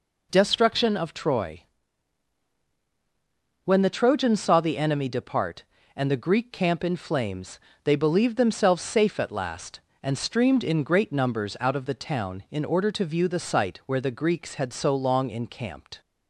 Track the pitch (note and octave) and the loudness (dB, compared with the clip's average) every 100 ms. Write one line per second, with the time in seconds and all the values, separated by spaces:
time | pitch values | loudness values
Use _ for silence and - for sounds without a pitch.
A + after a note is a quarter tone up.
0 | _ _ _ F3+ G3+ - A3+ - A3+ G3+ | _ _ _ 2 4 4 2 4 0 0
1 | D#3+ - E3 B2 E2+ E2 _ _ _ _ | -4 -4 -2 0 -2 -10 _ _ _ _
2 | _ _ _ _ _ _ _ _ _ _ | _ _ _ _ _ _ _ _ _ _
3 | _ _ _ _ _ _ - F#3+ F#3+ - | _ _ _ _ _ _ 2 4 2 4
4 | A#3+ D4 B3+ G#3+ - E3 E3 C3+ D#3 D3 | 2 4 2 2 4 4 4 -2 0 0
5 | C3+ B2 - C3 F#2 - _ _ _ - | -2 -4 -2 -2 -2 -6 _ _ _ -4
6 | C#3 C#3 D#3+ G#3+ A#3 - F3 E3+ F3 F3+ | -2 0 2 0 0 -2 -2 0 -2 -4
7 | - D3+ G#2+ F#2 F#2 - _ _ - D3 | -2 -2 -2 -6 -12 -18 _ _ 0 2
8 | D3+ F3 A#3+ A3 A#3 - G3 F3 - A3 | 4 4 2 4 2 4 2 2 0 2
9 | G#3+ - A#2 G#2 F#2 E2 - - _ _ | 2 0 -4 -4 -6 -8 -14 -20 _ _
10 | C3+ C#3 - A3+ B3+ C4+ D3 D#3+ C3+ F3+ | -4 -4 -2 2 4 2 2 0 2 2
11 | A3 C#3+ B2+ A2+ G#2 - B2+ C#3 C3 B2+ | 2 0 0 0 -4 -2 -2 -2 -6 -8
12 | - C#3 F#2+ F#2 - D3+ C3 E3+ G#3 - | -4 -4 -4 -8 -8 -6 -2 0 -2 -2
13 | E3+ E3 F3+ E3+ - C#3+ G2 - - C3 | -4 0 0 -2 -2 -2 -2 -6 -4 -2
14 | C3+ A#2+ D#3+ E3+ - - C3 - D3+ C#3 | -2 -2 -2 -2 -6 -6 -6 -2 -2 0
15 | C3 C3 C3 A2 A#2 - G#2+ C#2 _ - | 0 0 0 -6 -8 -8 -10 -10 _ -20
16 | _ _ | _ _